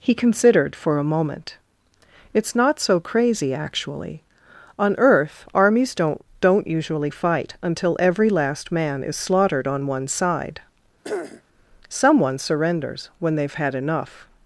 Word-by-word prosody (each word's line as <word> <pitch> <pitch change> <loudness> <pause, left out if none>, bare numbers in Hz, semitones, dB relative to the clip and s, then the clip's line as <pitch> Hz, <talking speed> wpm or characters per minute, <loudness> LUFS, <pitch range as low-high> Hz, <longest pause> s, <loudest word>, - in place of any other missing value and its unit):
He 245 - +2
considered 235 -8 +4
for 155 -3 -1
a 145 - -1
moment. 155 0 -3 0.7
"It's 220 +1 -1
not 280 +6 +3
so 190 -3 +3
crazy, 225 - 0
actually. 80 -10 -7 0.6
On 205 -1 +2
Earth, 225 - +4
armies 220 +6 +4
don't 160 -5 -2 0.2
don't 190 +2 +4
usually 155 -2 -3
fight 170 -1 -2
until 170 0 -1
every 180 +5 +3
last 150 -5 -2
man 150 -5 -2
is 155 - -6
slaughtered 185 -8 +1
on 140 0 -3
one 135 -1 -4
side. 175 +4 -2 1.3
Someone 265 - +3
surrenders 160 +1 -3
when 165 -4 -1
they've 145 -1 -3
had 140 -5 -3
enough." 145 +2 -5
165 Hz, 135 wpm, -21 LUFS, 145-205 Hz, 1.3 s, considered